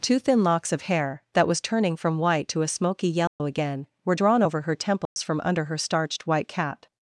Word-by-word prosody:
Two 250 0 +4
thin 255 -4 +3
locks 170 -1 +2
of 155 - -2
hair, 150 -6 -1
that 170 -2 +5
was 170 0 +1
turning 215 -7 +1
from 165 -1 -1
white 165 -2 +1
to 160 - -1
a - - -2
smoky 185 +4 -1
yellow 170 -3 -1
again, 145 -1 -3 0.2
were 180 - +2
drawn 210 +5 +4
over 165 -6 +2
her 160 0 -2
temples 200 +4 -2
from 155 -2 -2
under 170 -1 0
her 155 +1 -6
starched 160 -1 -1
white 155 -2 0
cap. - - -5
165 Hz, 220 wpm, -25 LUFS, 155-185 Hz, 0.2 s, that